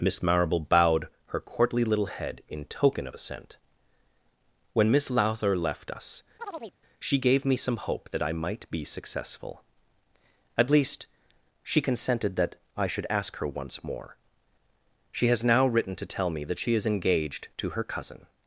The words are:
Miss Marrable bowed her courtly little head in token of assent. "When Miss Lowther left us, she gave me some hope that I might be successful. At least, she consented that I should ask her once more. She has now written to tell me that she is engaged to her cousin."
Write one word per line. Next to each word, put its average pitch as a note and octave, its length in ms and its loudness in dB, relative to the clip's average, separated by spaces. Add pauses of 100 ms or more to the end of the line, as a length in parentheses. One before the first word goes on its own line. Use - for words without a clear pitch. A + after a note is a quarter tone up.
Miss F#2 200 0
Marrable F2 440 2
bowed E2 420 4 (180)
her - 120 -4
courtly - 440 0
little G#2+ 240 0
head - 420 -8
in D2+ 160 -6
token - 400 0
of C2 100 -10
assent. - 440 -8 (1160)
"When A2 200 6
Miss C#3+ 180 2
Lowther A2 460 2
left D#2+ 340 -4
us, - 320 -10 (760)
she - 180 0
gave C3 280 4
me C3+ 100 4
some A#2+ 220 -2
hope - 320 -6
that D#2+ 120 -2
I D#2 120 0
might E2 360 -4
be D#2 140 -4
successful. - 800 -8 (960)
At A#2+ 120 4
least, C#3+ 380 2 (560)
she - 180 2
consented A#2+ 540 0
that F2+ 220 0 (180)
I G2 140 0
should - 200 -4
ask G#2 280 -2
her D2+ 100 -2
once C#2 380 -6
more. B1 320 -8 (960)
She A#2+ 160 2
has A#2 160 2
now A#2+ 200 4
written A#2 300 0
to G2+ 100 -6
tell F#2 240 -2
me D#2 160 -2
that F2 140 -4
she A#2 160 0
is G#2+ 100 0
engaged F2+ 640 0 (120)
to F#2 120 -4
her A2+ 140 -4
cousin." - 420 -8 (200)